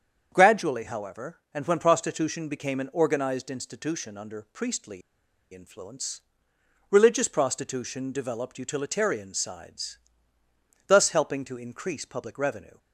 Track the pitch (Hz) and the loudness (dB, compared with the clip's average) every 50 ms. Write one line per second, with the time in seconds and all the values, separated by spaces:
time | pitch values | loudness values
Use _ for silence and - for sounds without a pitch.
0 | _ _ _ _ _ _ _ - 185 208 220 190 - 160 127 117 110 - 117 107 | _ _ _ _ _ _ _ 10 10 10 10 6 0 -4 -4 -4 -6 -6 -8 -8
1 | 104 95 92 107 120 156 170 _ _ _ _ 147 143 160 175 156 - 165 165 160 | -8 -8 -12 -12 -12 -12 -14 _ _ _ _ -6 0 0 -2 2 6 4 4 4
2 | - 165 151 - 160 151 - 170 160 147 147 - - 139 135 131 135 135 - 175 | 2 -6 -2 -2 -2 -2 -2 -6 -8 -8 -8 -6 -4 -4 -4 -4 -6 -4 2 2
3 | 160 143 147 139 139 131 131 131 - - 135 123 - _ 131 113 - 147 165 - | 4 4 4 0 0 -2 -2 -4 -6 -8 -10 -10 -10 _ -14 -8 -6 -6 -6 -6
4 | - 110 104 101 107 107 107 107 - _ _ - 233 254 226 - _ - 101 90 | -8 -12 -12 -14 -14 -12 -12 -14 -14 _ _ -8 -6 -4 -6 -6 _ -12 -16 -16
5 | - _ _ _ _ _ _ _ _ _ 92 92 90 - - 107 92 98 127 139 | -16 _ _ _ _ _ _ _ _ _ -20 -20 -20 -18 -18 -16 -16 -16 -12 -10
6 | - - - - _ _ _ _ _ _ _ _ _ _ _ _ _ _ 196 202 | -10 -10 -10 -12 _ _ _ _ _ _ _ _ _ _ _ _ _ _ 6 8
7 | 214 240 226 - - - - 160 139 127 - - 139 - - 127 117 - - 131 | 8 8 6 4 -2 0 2 2 2 2 0 -6 -6 -6 -6 -6 -6 -6 -8 -6
8 | 131 135 123 139 117 127 117 110 123 123 - - 127 - - 139 143 - - 196 | -8 -6 -6 -6 -6 -6 -6 -6 -8 -10 -10 -12 -10 -6 -6 -6 -6 -4 -2 0
9 | 220 202 143 107 98 98 95 - - - 90 85 85 87 90 - - - - _ | 0 0 0 -4 -6 -8 -6 -6 -6 -6 -8 -14 -16 -20 -12 -12 -12 -12 -12 _
10 | _ _ _ _ _ _ _ _ _ _ _ _ _ _ _ _ _ - 190 202 | _ _ _ _ _ _ _ _ _ _ _ _ _ _ _ _ _ 6 6 6
11 | - - - 160 147 - 151 139 131 - 131 120 123 120 120 - - 190 156 - | 6 4 2 0 0 0 -6 -8 -8 -10 -12 -12 -12 -14 -14 -8 -8 -8 -8 -8
12 | - _ - 127 - 113 - - 139 139 131 101 82 - - _ _ _ | -12 _ -10 -10 -10 -10 -6 -4 -4 -4 -4 -6 -16 -18 -20 _ _ _